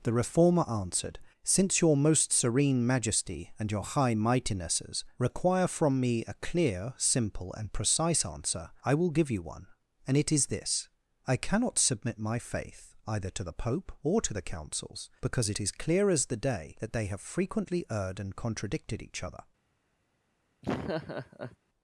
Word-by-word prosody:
The 120 - 0
Reformer 170 +7 +4
answered: 95 -8 -3 0.2
"Since 190 -1 +5
your 160 -3 +6
most 150 +1 +5
serene 130 -1 +4
majesty 120 -6 0
and 105 -1 -4
your 105 -3 -2
high 125 +2 +1
mightinesses 110 -5 0 0.2
require 180 +9 +2
from 145 -5 +1
me 120 -3 0
a - - -10
clear, 130 - -1
simple, 95 -7 +1
and 105 -3 -10
precise 160 - +3
answer, - - -4
I 130 +5 +3
will 175 +3 +1
give 160 0 +2
you 105 -6 -3
one, 75 - -15 0.4
and 135 +1 +3
it 150 - +2
is 150 -4 +5
this: - - -2 0.4
I 130 -1 +2
cannot 215 - -1
submit 120 -4 +3
my 110 +2 -3
faith - - -10
either 105 -3 -5
to - - -7
the - - -10
pope - - -5
or - - +2
to - - -2
the - - -5
councils, 75 -3 -8
because 115 -5 -1
it 105 - -2
is 100 -2 -3
clear 190 +6 +3
as 155 -8 +4
the 125 - -4
day 130 +4 -4
that 110 0 -9
they 115 -4 -2
have 100 -1 -9
frequently 180 -1 -2
erred 100 -2 -5
and 95 -2 -9
contradicted 115 -3 -6
each - - -9
other. - - -12
125 Hz, 160 wpm, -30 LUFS, 105-155 Hz, 0.4 s, your